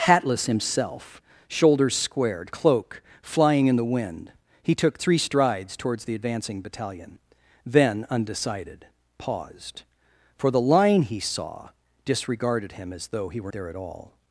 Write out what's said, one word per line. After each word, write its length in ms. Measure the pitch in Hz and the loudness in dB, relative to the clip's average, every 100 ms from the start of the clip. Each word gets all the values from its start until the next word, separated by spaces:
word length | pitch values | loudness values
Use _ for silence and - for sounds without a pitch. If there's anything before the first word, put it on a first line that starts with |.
Hatless 420 | - 175 139 120 - | 6 4 4 -2 0
himself, 720 | 110 - - 107 127 - - _ _ _ | 0 0 -2 -4 -8 -18 -20 _ _ _
shoulders 480 | - 160 143 135 | 6 6 6 2
squared, 560 | - - 139 120 90 85 | 0 -4 -2 -2 -2 -10
cloak, 500 | - 165 123 - - _ - | 2 4 4 0 -18 _ -20
flying 460 | - - 151 147 135 | -6 2 4 4 4
in 80 | |
the 100 | 120 | 2
wind, 460 | 117 127 104 80 80 _ _ _ | 0 -4 -4 -10 -16 _ _ _
he 120 | - | -2
took 220 | 170 160 - | 2 0 0
three 200 | - 170 | 0 2
strides 580 | - 139 131 101 95 | 2 2 2 0 -8
towards 300 | - 131 117 | -8 -4 -4
the 100 | - | -4
advancing 460 | 110 117 117 - 98 | -4 -4 -4 -6 -8
battalion 580 | 98 - 104 92 82 95 _ _ _ _ | -10 -10 -10 -10 -18 -20 _ _ _ _
then, 400 | 123 143 131 104 110 | 2 4 4 0 -4
undecided, 760 | 123 107 104 123 101 80 78 - _ _ _ | -2 -2 -4 -6 -8 -10 -18 -20 _ _ _
paused. 680 | - 101 76 - - - _ _ _ _ _ | -6 -6 -8 -16 -18 -18 _ _ _ _ _
For 160 | _ 135 | _ 2
the 100 | 127 | 2
line, 420 | 123 170 202 202 | 6 6 6 4
he 160 | 123 107 | 2 -4
saw, 500 | - - 82 - - _ _ _ | -6 -6 -8 -12 -18 _ _ _
disregarded 680 | - 131 - 113 120 117 101 | -4 -4 -4 -4 -2 -2 -6
him 180 | - 90 | -12 -12
as 160 | 87 - | -12 -8
though 220 | 110 95 | -8 -6
he 100 | 120 | -8
were 120 | 98 | -10
there 160 | 101 87 | -10 -10
at 80 | 90 | -10
all. 360 | 92 80 - _ _ | -12 -14 -18 _ _